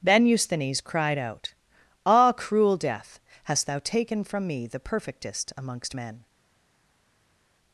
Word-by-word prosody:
Then 205 +5 +7
Eusthenes 165 - +2
cried 150 -3 -1
out, 115 -5 -8 0.5
Ah, 245 +4 +9
cruel 210 -3 +2
death! 135 - -6 0.2
hast 150 -3 +1
thou 140 -1 -3
taken 225 +6 -2
from 200 -1 -5
me 135 -8 -5
the 125 +3 -10
perfectest 135 - -6
amongst 130 -1 -9
men? 120 -3 -11
150 Hz, 125 wpm, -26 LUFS, 130-210 Hz, 0.5 s, Ah